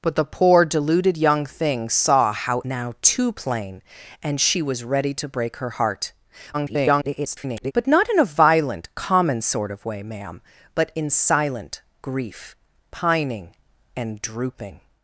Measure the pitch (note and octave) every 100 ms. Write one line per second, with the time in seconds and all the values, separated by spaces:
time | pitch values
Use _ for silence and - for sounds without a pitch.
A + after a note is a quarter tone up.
0 | E3+ D3+ D3 - F3+ F3 E3 D#3+ D3 E3+
1 | F#3 E3 D3+ D3+ C#3+ - D#3 B2 A2+ -
2 | - C3+ A2+ G#2+ - B2 B2+ B2+ A#2+ A#2
3 | - - B3 G#3+ - A#2 G2 F#2+ _ -
4 | - - D3+ C#3+ - F#3 C#3+ B2 A#2+ C3+
5 | C#3 C#3 C#3+ B2+ A#2 - B2 - A2+ G2
6 | - _ _ - - D3 D3 D3 C#3 C#3+
7 | C#3+ C#3+ C#3+ - C3+ A#2 C#3 - - D#4
8 | G#4+ G4+ G#3+ D3 D#3 D#3+ C#3+ F#2 - -
9 | - F#3 F3 A#2 - A#2+ G#2 G2 A2+ G#2
10 | G#2 G#2+ G2 F2 _ _ _ - D#3+ D#3+
11 | D3+ - - D3+ D3 B2 E2 - _ _
12 | - C3 A#2 - - _ _ _ _ -
13 | E3+ E3 C#3+ A2 F2 _ _ _ _ -
14 | A2+ G#2+ G#2+ A2+ B2+ - G#2 F2 _ _